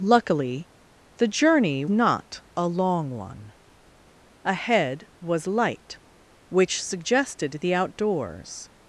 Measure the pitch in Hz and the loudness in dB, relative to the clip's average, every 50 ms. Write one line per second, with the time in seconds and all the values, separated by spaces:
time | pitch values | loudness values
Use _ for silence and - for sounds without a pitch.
0 | 190 202 240 233 - - 180 147 135 123 123 135 175 _ - _ _ _ - _ | 6 6 4 4 6 2 0 0 0 -4 -6 -8 -10 _ -20 _ _ _ -20 _
1 | _ _ - - 233 220 202 - 294 320 330 302 226 160 139 135 143 165 202 220 | _ _ -2 -2 -2 0 2 2 4 4 6 4 4 2 0 -2 -2 0 2 2
2 | 240 185 131 95 - _ - - - _ _ 170 175 175 175 180 185 185 180 170 | 4 2 2 0 -4 _ -18 -18 -18 _ _ -2 -2 -2 0 0 0 0 0 -2
3 | 156 135 127 113 95 92 - 104 104 107 - _ _ _ _ _ _ - _ _ | -2 -6 -8 -8 -10 -12 -14 -16 -18 -20 -20 _ _ _ _ _ _ -20 _ _
4 | _ - _ _ _ _ _ _ _ 180 196 170 - 233 240 208 156 127 135 156 | _ -20 _ _ _ _ _ _ _ -2 -2 -2 0 2 2 2 2 2 -2 -8
5 | - - _ _ 180 170 170 165 156 185 196 226 233 170 113 - _ - - - | -12 -20 _ _ -4 -2 -2 -2 -2 -2 0 0 0 0 -2 -6 _ -20 -20 -20
6 | _ - _ _ _ _ _ _ _ _ 175 185 190 - - - - - - 180 | _ -20 _ _ _ _ _ _ _ _ 2 2 4 4 0 -6 -6 -8 -8 -8
7 | 160 - 240 262 277 - - - 165 139 143 151 - 180 180 180 185 175 - - | -2 2 2 2 2 0 -6 -6 -6 -6 -6 -4 -2 0 2 2 0 -2 -2 -4
8 | 214 214 196 151 120 90 80 90 - - - - - - _ _ _ | -2 0 0 -2 -4 -6 -8 -12 -14 -14 -16 -16 -16 -18 _ _ _